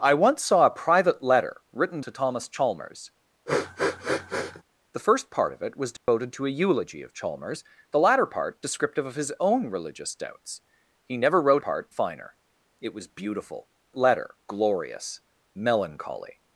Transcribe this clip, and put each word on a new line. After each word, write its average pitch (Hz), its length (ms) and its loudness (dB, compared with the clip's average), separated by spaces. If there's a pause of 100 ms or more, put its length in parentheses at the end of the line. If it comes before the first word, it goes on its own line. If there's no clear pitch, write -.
I 139 140 6
once 226 260 4
saw 175 240 6
a 123 60 6
private 180 500 2
letter, 127 400 2 (100)
written 165 300 -2
to 127 120 -10
Thomas 123 360 -4
Chalmers. - 640 -4 (1800)
The - 140 -6
first 254 240 2
part 78 240 -2
of - 80 -10
it - 160 -8
was 131 120 -4
devoted 120 440 0
to 135 100 -8
a 139 60 -2
eulogy 135 500 0
of 64 140 -16
Chalmers, 82 500 -8 (280)
the 147 80 2
latter 220 260 4
part - 340 -6
descriptive 143 460 -4
of 127 100 -12
his 143 240 -6
own 202 280 2
religious 80 460 -8
doubts. - 460 -14 (460)
He 123 100 -6
never 147 240 4
wrote 139 240 4
part 82 340 -4
finer. 80 460 -6 (440)
It 110 140 -8
was 101 140 -12
beautiful, 98 600 -8 (240)
letter, 127 400 2 (140)
glorious, 95 720 -2 (340)
melancholy. 85 840 -4 (160)